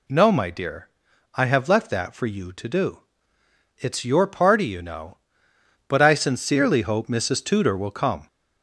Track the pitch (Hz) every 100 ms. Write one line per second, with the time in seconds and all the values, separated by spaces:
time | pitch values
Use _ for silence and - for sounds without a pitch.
0 | _ 139 220 170 90 87 85 76 - _
1 | _ _ _ - 127 135 131 214 - 98
2 | 87 - 117 98 90 90 117 180 165 -
3 | _ _ _ _ _ _ _ _ 127 -
4 | 120 147 190 - 180 220 147 90 85 80
5 | 80 - _ _ _ _ _ _ _ 139
6 | 147 147 147 123 - 139 277 139 104 107
7 | 117 117 - - - 208 151 95 101 -
8 | 139 80 76 _ _ _